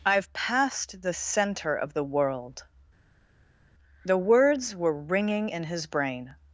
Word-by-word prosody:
"I've 195 -1 +2
passed 250 -6 -1
the 180 -1 -1
center 200 -5 -1
of 145 - -5
the 150 -2 -2
world." 135 -3 -3 1.4
The 185 0 +3
words 245 +4 +4
were 160 -5 -1
ringing 210 +5 0
in 170 -5 -6
his 165 0 -5
brain. 135 -4 -4
180 Hz, 130 wpm, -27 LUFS, 145-210 Hz, 1.4 s, words